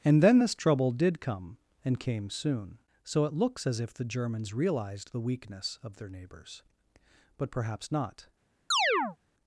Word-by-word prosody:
And 150 Hz, +1 st, +7 dB
then 225 Hz, +6 st, +11 dB
this 240 Hz, -4 st, +4 dB
trouble 130 Hz, -6 st, +3 dB
did 165 Hz, +6 st, +2 dB
come, 100 Hz, -4 st, -7 dB, 0.3 s
and 130 Hz, -2 st, 0 dB
came 110 Hz, -6 st, -4 dB
soon. 115 Hz, -, -4 dB, 0.3 s
So 150 Hz, -1 st, +1 dB
it 150 Hz, 0 st, -3 dB
looks 245 Hz, -, -1 dB
as 125 Hz, -3 st, 0 dB
if 115 Hz, -2 st, -5 dB
the 125 Hz, -, -7 dB
Germans 115 Hz, -3 st, -4 dB
realized 115 Hz, -, -2 dB
the 120 Hz, -, -5 dB
weakness 115 Hz, -5 st, -5 dB
of 110 Hz, -4 st, -13 dB
their 105 Hz, -2 st, -13 dB
neighbors. 90 Hz, -1 st, -16 dB, 0.8 s
But -, -, -4 dB
perhaps 110 Hz, -5 st, -5 dB
not. 145 Hz, -9 st, -4 dB
120 Hz, 160 wpm, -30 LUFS, 105-150 Hz, 0.8 s, then